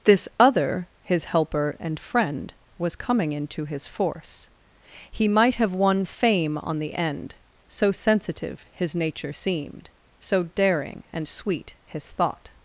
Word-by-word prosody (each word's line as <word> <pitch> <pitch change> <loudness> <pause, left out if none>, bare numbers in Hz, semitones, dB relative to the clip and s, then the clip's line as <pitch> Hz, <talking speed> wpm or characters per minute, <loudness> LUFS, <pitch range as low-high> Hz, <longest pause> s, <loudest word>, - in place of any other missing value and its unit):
This 205 -3 +7
other 230 -7 +5
his 175 -4 0
helper 150 -3 +1
and 160 -2 -5
friend 185 - -1 0.2
Was 175 -2 -2
coming 220 -12 0
into 150 +1 -5
his 145 -2 -5
force; - - -3 0.6
He 220 - +1
might 220 +4 +5
have 220 -5 +1
won 195 0 +3
fame 175 -8 +2
on 155 0 -4
the 150 0 -5
end, 160 -4 -3 0.3
So 205 -3 +3
sensitive 200 -4 0
his 175 -3 -3
nature 150 -4 -3
seemed, 160 -3 -4 0.3
So 190 -2 +1
daring 180 -3 0
and 160 -2 -5
sweet - - -3
his - - -7
thought. - - -2
175 Hz, 140 wpm, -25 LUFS, 155-200 Hz, 0.6 s, This